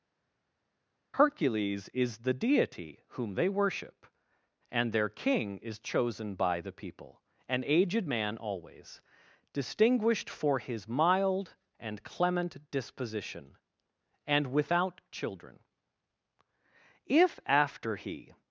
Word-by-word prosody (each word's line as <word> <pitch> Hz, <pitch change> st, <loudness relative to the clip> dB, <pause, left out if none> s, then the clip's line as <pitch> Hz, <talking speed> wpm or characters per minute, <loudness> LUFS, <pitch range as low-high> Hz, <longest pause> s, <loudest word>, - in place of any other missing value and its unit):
Hercules 110 Hz, -, +2 dB
is 125 Hz, -3 st, 0 dB
the 130 Hz, +2 st, +1 dB
deity 130 Hz, -, +1 dB
whom 110 Hz, -6 st, -5 dB
they 175 Hz, -, +3 dB
worship; 200 Hz, -2 st, -1 dB, 0.6 s
and 120 Hz, -1 st, +1 dB
their 105 Hz, -1 st, +2 dB
king 105 Hz, -, -1 dB
is 110 Hz, -2 st, -9 dB
chosen 110 Hz, -3 st, -2 dB
by 90 Hz, -2 st, +1 dB
the 85 Hz, -, -8 dB
people, -, -, -14 dB, 0.3 s
an 125 Hz, 0 st, 0 dB
aged 180 Hz, +3 st, +3 dB
man 110 Hz, -4 st, -1 dB
always, 100 Hz, -7 st, -9 dB, 0.5 s
distinguished 220 Hz, -, +2 dB
for 145 Hz, -3 st, +1 dB
his 110 Hz, -3 st, -7 dB
mild 185 Hz, +7 st, +2 dB, 0.2 s
and 105 Hz, -2 st, -8 dB
clement 175 Hz, +2 st, -2 dB
disposition, 110 Hz, -, -6 dB, 0.7 s
and 145 Hz, -3 st, +2 dB
without 175 Hz, +5 st, +1 dB
children. -, -, -8 dB, 1.5 s
If 340 Hz, +4 st, +5 dB
after 140 Hz, -6 st, +2 dB
he -, -, -10 dB
130 Hz, 105 wpm, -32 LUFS, 110-180 Hz, 1.5 s, If